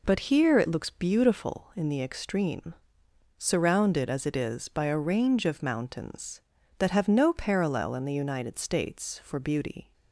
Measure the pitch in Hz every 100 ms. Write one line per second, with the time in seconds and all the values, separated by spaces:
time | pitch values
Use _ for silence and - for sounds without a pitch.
0 | - 190 - 277 320 269 165 160 - _
1 | 175 214 254 - - - - - 156 143
2 | 131 - - 190 185 95 165 - _ _
3 | _ _ _ _ - 180 170 185 208 151
4 | 123 135 147 139 117 117 - - 147 151
5 | 151 202 254 247 170 147 139 113 127 -
6 | - - - - _ _ _ _ 185 190
7 | 202 214 311 330 - 196 160 127 87 127
8 | 139 143 143 131 117 - - 170 85 -
9 | - - - 143 135 151 - - - _
10 | _